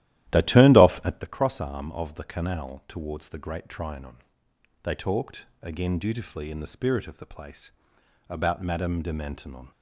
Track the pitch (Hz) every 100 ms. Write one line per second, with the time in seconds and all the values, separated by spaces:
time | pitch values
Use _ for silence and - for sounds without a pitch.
0 | _ _ - 82 - 120 139 117 90 -
1 | 87 - - - 131 - 71 71 73 80
2 | 78 76 - - 87 85 67 67 - 90
3 | 78 76 - 78 - 80 - - 80 71
4 | 65 60 _ _ _ _ _ _ - 78
5 | 95 104 139 - - _ 82 82 90 87
6 | 104 113 - 80 76 78 76 - 127 123
7 | - - - - 73 - - _ _ _
8 | _ _ _ 85 85 87 90 85 87 85
9 | 82 78 73 69 71 64 65 _